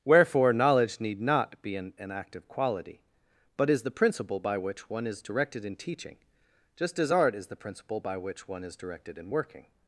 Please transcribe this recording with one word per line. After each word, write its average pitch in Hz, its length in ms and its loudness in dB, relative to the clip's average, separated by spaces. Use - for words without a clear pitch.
Wherefore 143 480 6
knowledge 123 480 4
need 107 220 -4
not 131 400 0
be 101 140 -6
an 95 240 -8
an 98 100 -8
active 95 380 -10
quality: 113 560 -4
but 139 140 2
is 147 140 2
the 127 100 -4
principle 110 460 0
by 101 180 -2
which 98 320 -6
one 113 160 -4
is 107 160 -6
directed 120 420 -4
in 101 120 -8
teaching, - 420 -12
just 175 240 -4
as 147 100 2
art 151 240 4
is 101 140 -10
the - 80 -12
principle 107 420 -8
by 95 220 -6
which 92 280 -8
one 92 160 -8
is 87 140 -12
directed 85 400 -12
in 85 160 -10
working. - 360 -6